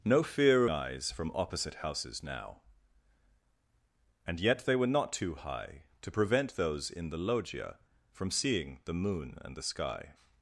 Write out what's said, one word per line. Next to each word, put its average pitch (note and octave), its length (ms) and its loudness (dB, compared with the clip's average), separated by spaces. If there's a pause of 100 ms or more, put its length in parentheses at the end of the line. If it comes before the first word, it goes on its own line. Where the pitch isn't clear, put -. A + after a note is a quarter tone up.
No B2+ 200 6
fear C3+ 460 6
eyes C2 400 -4
from E2 240 -4
opposite - 420 -2
houses - 460 -6
now! A#1 400 -10 (1600)
And E2+ 140 -4
yet A#2 260 2
they C3 100 4
were B2+ 100 4
not C#3 280 0
too F2 240 -4
high B1+ 480 -8 (180)
to - 80 -8
prevent A2+ 460 2
those D2+ 340 0
in E2 180 -6
the D2+ 80 -6
loggia F2+ 640 -2 (340)
from F#2+ 180 -4
seeing D#2 540 -2
the - 80 -6
moon F2 480 -2
and C2 160 -12
the - 60 -10
sky. - 500 -6 (300)